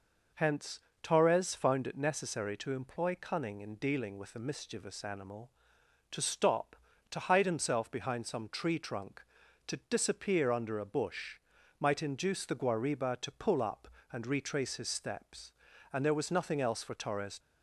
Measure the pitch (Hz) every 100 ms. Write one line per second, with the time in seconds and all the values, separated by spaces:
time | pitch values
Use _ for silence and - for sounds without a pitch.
0 | _ _ _ - 156 147 - - _ _
1 | - 160 165 175 185 - 131 135 120 -
2 | 147 147 127 123 104 104 143 131 131 -
3 | 175 180 - 175 117 101 104 107 139 143
4 | 107 98 95 117 120 143 - 110 104 -
5 | 104 101 95 104 120 _ _ _ _ _
6 | _ - - - 196 113 - - _ _
7 | _ 151 - 190 190 156 - 120 110 120
8 | 131 120 113 123 107 - 170 165 - 107
9 | 98 - - _ - _ - 151 _ 240
10 | - 190 - 180 131 120 110 107 104 143
11 | 101 - - - _ _ _ _ 143 147
12 | 151 135 185 190 - 143 131 113 135 139
13 | 131 123 - - - 156 107 - - -
14 | _ 123 113 139 - 147 127 - 117 -
15 | 120 101 _ - - _ - - - 135
16 | 147 151 143 175 - 151 123 110 - 117
17 | 120 101 101 - _ _